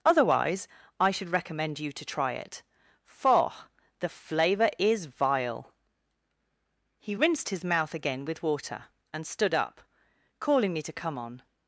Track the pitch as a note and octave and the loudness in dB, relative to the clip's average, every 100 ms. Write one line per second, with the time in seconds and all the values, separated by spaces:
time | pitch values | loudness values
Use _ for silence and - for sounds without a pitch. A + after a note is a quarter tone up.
0 | D#4 E4 G3+ B2+ C3+ F#3+ - - - _ | 6 6 6 4 2 -4 -8 -20 -20 _
1 | F#3+ F#3+ F3+ F3 - D#3 D#3 C#3+ D3+ - | 0 0 -2 -4 -2 -6 -4 -4 -8 -8
2 | - - C3 A#2+ - - _ _ _ _ | -8 -2 -2 -4 -10 -16 _ _ _ _
3 | _ - C4+ A3 - - - _ _ _ | _ -2 4 4 4 -4 -20 _ _ _
4 | E3+ - - D#3 E3 G3 A3+ - G3+ A3 | -8 -6 -4 0 2 4 2 2 2 2
5 | D#3 _ C3+ C#3 B2 A#2 - _ _ _ | -4 _ 2 2 0 -4 -10 _ _ _
6 | _ _ _ _ _ _ _ _ _ _ | _ _ _ _ _ _ _ _ _ _
7 | - G3+ E4 E4 - F#3 F3+ E3+ D#3+ D#3 | -8 0 2 0 -2 -4 0 0 0 -4
8 | D3 C3 C#3+ D#3+ D#3+ D3 - - - _ | -4 -4 -6 -2 -2 -2 -4 -12 -14 _
9 | _ D#3 D#3+ - G#3 D#3+ G#2+ - _ _ | _ -12 -10 -2 2 2 -2 -8 _ _
10 | _ _ _ _ - C#4 G3+ E3 D3+ - | _ _ _ _ 2 2 2 -2 -6 -8
11 | E3+ C3+ A#2 B2 _ _ | -6 -6 -10 -14 _ _